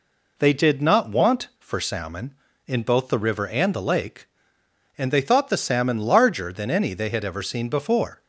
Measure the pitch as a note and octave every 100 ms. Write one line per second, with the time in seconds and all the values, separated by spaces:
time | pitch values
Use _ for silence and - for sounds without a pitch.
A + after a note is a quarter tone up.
0 | _ _ _ _ D3 C#3 D#3+ C3+ D3+ G#3+
1 | - G#2+ G3 B3+ - _ - G2 - F#2
2 | D#2+ E2+ C3 _ _ _ - B2+ A2 B2
3 | C3 B2 A2 G#2 G2+ A2+ G3 B2+ G2 E3+
4 | F#2+ - - _ _ _ _ _ _ -
5 | C3 C#3+ C#3 B3+ C#4 G3+ - B2 B2+ A2+
6 | G#2+ F#3+ B3 D3+ F2+ F#2 G#2+ F3 D#3+ F#2
7 | G#2+ A2 G2 F#2 G2 A#2+ A#2+ B2+ - A#3
8 | F2+ -